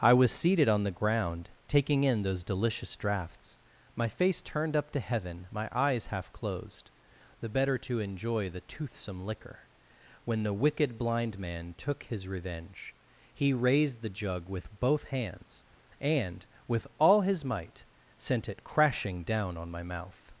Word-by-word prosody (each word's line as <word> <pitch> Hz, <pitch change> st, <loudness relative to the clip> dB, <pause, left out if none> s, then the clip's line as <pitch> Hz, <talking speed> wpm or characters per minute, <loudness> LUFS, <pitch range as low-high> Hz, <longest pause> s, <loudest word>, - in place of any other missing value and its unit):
I 120 Hz, +2 st, +10 dB
was 125 Hz, -1 st, +8 dB
seated 170 Hz, -4 st, +5 dB
on 105 Hz, -2 st, +5 dB
the 100 Hz, -, +1 dB
ground, 95 Hz, -3 st, -1 dB, 0.2 s
taking 145 Hz, -1 st, +4 dB
in 125 Hz, -7 st, +3 dB
those 95 Hz, -2 st, -1 dB
delicious 105 Hz, +4 st, -1 dB
draughts, 100 Hz, -5 st, -3 dB, 0.4 s
my 115 Hz, +1 st, +1 dB
face 180 Hz, -, +2 dB
turned 155 Hz, 0 st, -2 dB
up 150 Hz, 0 st, +1 dB
to 145 Hz, -, 0 dB
heaven, 90 Hz, -8 st, -4 dB
my 110 Hz, 0 st, -3 dB
eyes 125 Hz, -2 st, +2 dB
half -, -, -5 dB
closed -, -, -6 dB, 0.5 s
the 115 Hz, -, -5 dB
better 135 Hz, +4 st, +2 dB
to 125 Hz, -1 st, -2 dB
enjoy 105 Hz, 0 st, -2 dB
the 90 Hz, +1 st, -8 dB
toothsome 105 Hz, -10 st, -7 dB
liquor, 110 Hz, +1 st, -8 dB, 0.6 s
when 115 Hz, -2 st, 0 dB
the 105 Hz, -1 st, 0 dB
wicked 145 Hz, +3 st, +2 dB
blind 115 Hz, -3 st, -1 dB
man 85 Hz, -2 st, -6 dB
took 145 Hz, -, -3 dB
his 100 Hz, -5 st, -6 dB
revenge. 90 Hz, -1 st, -7 dB, 0.4 s
He 140 Hz, -1 st, +3 dB
raised 130 Hz, 0 st, +3 dB
the 110 Hz, -, -3 dB
jug 95 Hz, -3 st, -4 dB
with 90 Hz, -4 st, -6 dB
both 145 Hz, +4 st, +3 dB
hands, 125 Hz, -, -6 dB, 0.3 s
and, 135 Hz, -, 0 dB, 0.2 s
with 115 Hz, -1 st, 0 dB
all 195 Hz, +7 st, +9 dB
his 190 Hz, -4 st, +1 dB
might, 115 Hz, -11 st, -5 dB, 0.3 s
sent -, -, 0 dB
it -, -, -8 dB
crashing 105 Hz, -, +2 dB
down 100 Hz, -3 st, -1 dB
on 85 Hz, +1 st, -8 dB
my 85 Hz, 0 st, -6 dB
mouth. 90 Hz, +1 st, -8 dB
110 Hz, 160 wpm, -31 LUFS, 95-135 Hz, 0.6 s, I